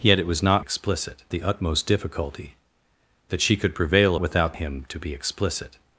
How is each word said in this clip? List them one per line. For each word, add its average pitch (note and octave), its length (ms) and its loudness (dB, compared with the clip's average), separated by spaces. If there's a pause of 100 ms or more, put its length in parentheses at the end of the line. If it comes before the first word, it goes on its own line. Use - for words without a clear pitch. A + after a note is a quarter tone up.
Yet G2 180 6
it E2+ 80 -2
was E2+ 160 0
not F#2+ 220 4
explicit - 720 -6
the E2+ 140 -6
utmost F2 420 -2
difficulty - 720 -4 (720)
that F#2+ 120 -4
she G#2 160 2
could - 180 -2
prevail F#2 440 4
without E2 340 0
him C#2+ 380 -8
to D#2+ 100 -10
be D2 140 -8
explicit. - 640 -6 (220)